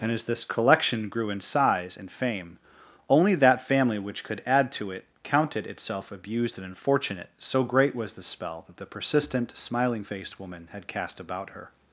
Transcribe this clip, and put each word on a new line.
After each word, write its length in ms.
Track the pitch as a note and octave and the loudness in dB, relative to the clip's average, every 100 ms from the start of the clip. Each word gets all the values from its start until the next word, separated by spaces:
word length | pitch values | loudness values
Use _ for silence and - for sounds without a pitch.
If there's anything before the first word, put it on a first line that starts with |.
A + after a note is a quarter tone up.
And 100 | A2 | -2
as 120 | A#2 | -2
this 200 | - A#2 | -2 -4
collection 640 | - - A#2+ D#3 - A2+ G#2+ | -2 2 6 6 4 -2 -2
grew 220 | A#2 G#2+ | -4 -2
in 100 | G2 | -4
size 560 | - D3 C3+ F#2+ F2+ | -2 2 4 2 -2
and 160 | - G2 | -10 -14
fame, 460 | - B2+ G#2 F2 E2+ _ - - - - | -4 -4 -4 -10 -16 _ -20 -20 -20 4
only 280 | C#3 F#3+ | 6 6
that 300 | F3 C3 B2 | 8 6 6
family 340 | - C3+ B2+ G#2 | 2 4 4 2
which 240 | G2+ G2+ | -4 -10
could 180 | - G#2 B2 | -8 -6 2
add 240 | C3+ B2+ | 2 2
to 160 | - G2+ | -4 -8
it 160 | F#2 _ _ | -8 _ _
counted 440 | - D3 D#3+ A2 G#2 | 0 2 2 -2 -6
itself 440 | G2+ - G2 - | -8 -6 -6 -8
abused 460 | F#2+ F#2+ A2+ A#2 F#2+ | -14 -4 -2 -2 -4
and 80 | |
unfortunate, 640 | F#2 F#2 - C#3 - F#2+ F2+ _ | -12 -4 2 2 0 -8 -10 _
so 260 | - C3+ | -2 0
great 320 | B2 B2+ C#3 | 2 4 2
was 180 | B2 G#2+ | 0 -8
the 100 | - | -8
spell 400 | - - F2 E2 | -8 -6 -8 -8
that 120 | - - | -14 -16
the 80 | |
persistent, 680 | - G#2+ - D3 D3 B2+ A#2+ | -12 -8 0 0 2 -2 -4
smiling 500 | - - A#2+ B2+ A2+ | -8 -6 0 0 -2
faced 380 | G2+ G2 F#2 - | -6 -10 -10 -12
woman 300 | F#2+ F2 E2+ | -12 -12 -14
had 140 | G2+ F2 | -14 -8
cast 320 | G#2 F2 - | -6 -6 -8
about 320 | E2+ F#2 G2 | -8 -8 -8
her. 200 | G2 F#2 _ _ | -14 -18 _ _